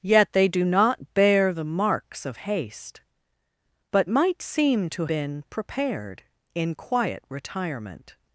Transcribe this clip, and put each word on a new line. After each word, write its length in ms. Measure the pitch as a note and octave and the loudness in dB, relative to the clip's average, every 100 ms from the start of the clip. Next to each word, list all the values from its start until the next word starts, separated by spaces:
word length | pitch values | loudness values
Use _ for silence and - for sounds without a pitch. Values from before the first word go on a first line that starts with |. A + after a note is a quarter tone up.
Yet 320 | F#3 G#3+ G#3 | 6 4 6
they 140 | F#3+ F#3+ | 4 4
do 180 | F3+ | 2
not 480 | F3+ F3+ A3 - - | 2 4 2 0 -4
bear 400 | - G3+ G3+ F#3+ | 4 4 6 2
the 100 | E3 | 0
marks 640 | D#3 E3+ G#3 C3+ _ - | -4 -2 0 0 _ -12
of 120 | C#3 A#2 | -10 -10
haste, 640 | G3 G3+ A2 - - - _ _ _ _ _ _ _ _ _ | -6 -4 -6 -12 -20 -20 _ _ _ _ _ _ _ _ _
but 180 | G3 F#3 | 0 2
might 340 | A#3+ F#4 F4 | 0 0 -2
seem 480 | - - D4 A#3 F3 | -6 0 0 0 -2
to 160 | - D#3+ | -4 -4
been 380 | D#3 C#3+ D3 - | -4 -4 -8 -10
prepared 720 | - - - C#4+ D#3 G#2 F#2 _ _ _ | -10 -8 -6 -4 -4 -8 -14 _ _ _
in 200 | E3+ E3 | -6 -4
quiet 480 | D#3+ - B3 G3 F#2+ _ | -6 -4 -2 -2 -6 _
retirement. 880 | C#3 - F#3+ F3+ C3 G#2 E2+ - _ _ | -14 -10 -8 -6 -6 -10 -14 -20 _ _